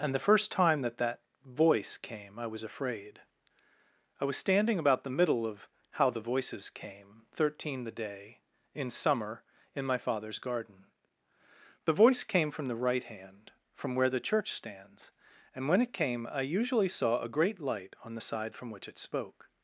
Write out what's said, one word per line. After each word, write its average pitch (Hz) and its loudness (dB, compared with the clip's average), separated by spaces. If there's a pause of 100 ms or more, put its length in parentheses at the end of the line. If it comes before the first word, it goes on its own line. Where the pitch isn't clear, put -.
And 139 0
the 135 2
first 208 4
time 160 4
that 120 -2
that 120 -2 (260)
Voice 135 2
came, 104 -12
I 117 -4
was 110 -6
afraid. 110 -6 (1000)
I 151 0
was 139 -2
standing 208 2
about 143 4
the 131 -6
middle 139 4
of 107 -6 (280)
HOW 135 4
THE 113 -2
VOICES 117 -4
CAME 101 -16
thirteen 147 -2
the 117 -6
day, 107 -8 (340)
in 131 -4
summer, 117 0 (320)
in 139 -4
my 127 0
father's 110 -4
garden. 113 -6 (1000)
The 160 4
Voice 233 8
came 160 2
from 147 -6
the 123 -2
right 123 2
hand, 98 -16 (240)
from 131 -4
where 127 4
the 127 0
church 214 0
stands, 101 -12 (420)
and 135 -2
when 190 6
it 247 -2
came 123 -2
I 147 -2
usually 202 0
saw 120 0
a 120 -4
great 160 0
light 110 -4
on 113 -10
the 113 -6
side 110 -4
from 120 -10
which 101 -10
it 107 -14
spoke. - -8 (140)